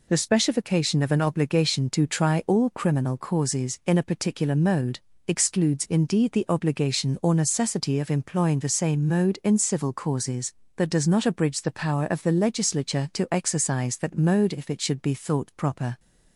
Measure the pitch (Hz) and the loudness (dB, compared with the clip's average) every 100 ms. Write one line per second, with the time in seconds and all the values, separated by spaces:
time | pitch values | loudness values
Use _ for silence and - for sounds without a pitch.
0 | _ 170 - 220 - 247 - 180 147 147 | _ -2 2 2 2 -2 0 0 2 0
1 | 139 151 156 156 147 165 156 - 131 - | 2 2 2 0 0 2 2 0 -2 0
2 | 147 - 156 156 - 202 247 - 180 143 | 0 2 2 2 2 2 2 0 0 2
3 | 131 127 - 170 139 139 127 - - 175 | 0 -4 -2 -2 0 -2 -4 -4 0 0
4 | - 170 190 - 147 143 175 175 123 123 | 0 -4 -4 -2 0 2 2 2 0 -6
5 | _ - - 175 - 190 156 139 - 160 | _ -12 -6 -2 0 2 2 0 0 0
6 | 156 202 240 220 - 170 160 143 143 131 | 2 2 2 0 0 0 0 0 -2 0
7 | 135 135 170 165 151 - 233 - - 139 | -2 0 2 2 2 0 -2 -2 -2 -2
8 | 147 143 - 180 170 143 139 - 165 147 | 0 -2 -2 0 0 0 -2 -2 0 0
9 | 151 170 185 196 208 208 - 170 139 131 | 2 2 0 0 2 2 2 -2 -2 -4
10 | 156 135 131 123 120 - - - 170 165 | -4 -2 -4 -6 -8 -12 -18 -4 0 2
11 | 151 202 233 - 156 139 160 - 160 143 | 2 2 2 0 -2 0 -6 -4 -2 -2
12 | 147 156 170 170 214 - 208 151 139 143 | 0 0 2 2 0 0 -2 -2 -2 -4
13 | 143 - 185 180 - 160 - 131 123 - | -4 -4 -2 -2 -2 -2 0 0 -2 -4
14 | 156 160 160 202 202 151 - 143 - 139 | -4 2 2 4 2 -2 -6 -6 -4 -2
15 | 143 135 - 147 - - 151 - 123 120 | -2 -4 -2 -2 -2 -4 -4 -2 -6 -8
16 | _ _ _ | _ _ _